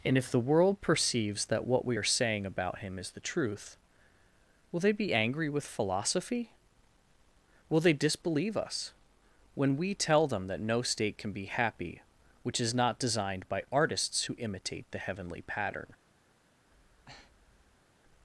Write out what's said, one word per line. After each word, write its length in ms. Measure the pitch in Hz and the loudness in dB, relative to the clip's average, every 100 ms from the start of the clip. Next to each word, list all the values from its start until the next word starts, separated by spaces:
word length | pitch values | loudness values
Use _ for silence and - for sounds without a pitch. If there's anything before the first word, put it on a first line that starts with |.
And 140 | - 131 | 4 2
if 140 | 123 | 2
the 80 | 127 | 0
world 420 | 123 156 185 202 | 4 6 6 4
perceives 640 | - 160 - 120 104 101 | 2 2 2 2 0 -2
that 220 | - 113 117 | -2 -2 2
what 180 | 127 | 0
we 120 | 123 | 2
are 100 | 113 | 0
saying 400 | 101 - 120 107 | 2 2 2 0
about 340 | 95 85 92 - | -2 -2 -4 -4
him 180 | 101 92 | -8 -8
is 140 | - | -10
the 80 | - | -10
truth, 560 | - 180 120 101 - - _ _ _ _ _ _ _ _ _ | -6 -2 -2 -4 -12 -20 _ _ _ _ _ _ _ _ _
will 80 | 175 | 0
they 140 | 196 | 2
be 200 | 214 208 | 2 2
angry 360 | 113 110 143 156 | 2 2 0 -2
with 160 | 143 | -2
philosophy? 840 | - - 101 92 - 185 - 240 233 _ _ _ _ _ _ _ _ _ _ _ _ | -4 -4 0 0 0 -2 -2 -6 -6 _ _ _ _ _ _ _ _ _ _ _ _
Will 120 | 160 | 4
they 120 | 170 | 6
disbelieve 640 | 143 151 - 175 151 202 208 | 4 2 0 0 0 0 -2
us, 340 | - - - _ _ _ _ _ _ | -4 -8 -10 _ _ _ _ _ _
when 200 | - 139 | 0 2
we 180 | 139 185 | 2 0
tell 320 | 202 - 151 | -2 4 4
them 220 | 156 107 92 | 4 0 -2
that 140 | 87 | -4
no 220 | 110 117 | 0 0
State 340 | 117 - 107 - | 0 0 -2 -2
can 140 | 107 | -8
be 140 | 101 | -8
happy 560 | 95 - 117 - 87 - - _ _ _ | -6 -2 -2 -2 -10 -10 -20 _ _ _
which 180 | 123 - | -4 -2
is 120 | 120 | 0
not 240 | 123 123 110 | 2 0 0
designed 480 | 123 110 98 95 - | -2 0 -2 -6 -4
by 120 | 98 - | -6 0
artists 520 | 135 151 98 - - | 0 2 0 -2 -2
who 120 | - - | -4 -6
imitate 480 | 117 98 - 90 - | -6 -6 -8 -10 -10
the 80 | 98 | -8
heavenly 440 | - 92 87 82 - | -6 -8 -8 -10 -8
pattern? 400 | - 101 - - - _ _ _ _ _ _ _ _ _ _ - - - _ _ _ _ _ _ _ _ _ | -4 -4 -6 -12 -18 _ _ _ _ _ _ _ _ _ _ -20 -20 -20 _ _ _ _ _ _ _ _ _